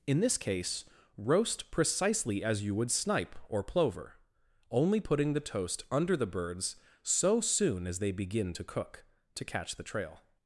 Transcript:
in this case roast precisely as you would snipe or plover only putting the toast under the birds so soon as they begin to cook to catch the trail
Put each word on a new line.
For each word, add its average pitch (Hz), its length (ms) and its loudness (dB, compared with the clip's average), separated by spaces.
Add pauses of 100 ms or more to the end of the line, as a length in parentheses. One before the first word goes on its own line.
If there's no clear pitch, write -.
in 139 120 4
this 240 180 4
case - 480 -4 (320)
roast 160 540 0
precisely 156 720 0
as 107 200 0
you 101 100 -2
would 117 180 0
snipe 180 440 0 (140)
or 101 140 -2
plover 98 540 0 (520)
only 170 300 4
putting 147 360 2
the 147 80 2
toast 98 500 -4
under 175 240 2
the 123 120 0
birds 87 480 -4 (280)
so 214 380 4
soon 98 460 2
as 90 120 -4
they 101 120 2
begin 95 420 -2
to 82 120 -8
cook - 400 -8 (300)
to - 100 -8
catch - 320 -6
the - 60 -12
trail 85 380 -8 (240)